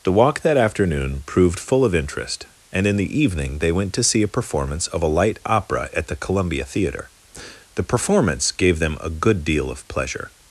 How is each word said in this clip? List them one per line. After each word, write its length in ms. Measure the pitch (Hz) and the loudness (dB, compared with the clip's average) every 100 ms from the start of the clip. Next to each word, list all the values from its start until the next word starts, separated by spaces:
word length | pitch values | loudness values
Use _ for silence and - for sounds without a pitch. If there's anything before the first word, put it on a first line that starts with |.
The 80 | - | 4
walk 280 | 95 131 147 | 4 4 4
that 180 | 165 143 | 2 4
afternoon 640 | 110 - 95 73 67 69 - | 2 2 0 0 -2 -6 -2
proved 320 | - 90 87 | 4 4 2
full 260 | - 131 | 0 2
of 80 | 123 | 2
interest, 540 | 85 71 - 57 - - _ _ | 0 -2 -8 -8 -10 -12 _ _
and 160 | 92 101 | 0 2
in 80 | |
the 240 | 101 95 143 | 2 0 0
evening 400 | 139 82 67 71 | 0 0 -4 0
they 120 | 82 | 0
went 220 | 87 98 | 2 0
to 100 | - | 0
see 200 | 117 113 | 2 2
a 40 | 104 | 0
performance 600 | - - 76 67 73 - | -2 -2 -4 -2 -4 -4
of 160 | - | -2
a 40 | 82 | 0
light 300 | 78 107 - | 2 2 0
opera 460 | - 110 - 69 71 | -2 -2 0 -6 -4
at 140 | - 80 | -6 -6
the 80 | |
Columbia 500 | - - 95 90 71 | -8 -2 -2 0 -4
Theater. 460 | 65 - 85 - - _ _ - - - - | -4 -2 -2 -4 -14 _ _ -20 -20 -20 -10
The 80 | - | -8
performance 680 | 92 120 - 202 107 64 - | -2 -2 2 4 2 0 -4
gave 280 | - 92 82 | 2 2 4
them 180 | 80 76 | 0 -2
a 120 | 90 | -6
good 320 | 78 110 101 | 0 2 2
deal 260 | 76 76 64 | 0 0 -2
of 180 | 62 - | -8 -8
pleasure. 440 | - 64 - - _ _ | -6 -6 -8 -12 _ _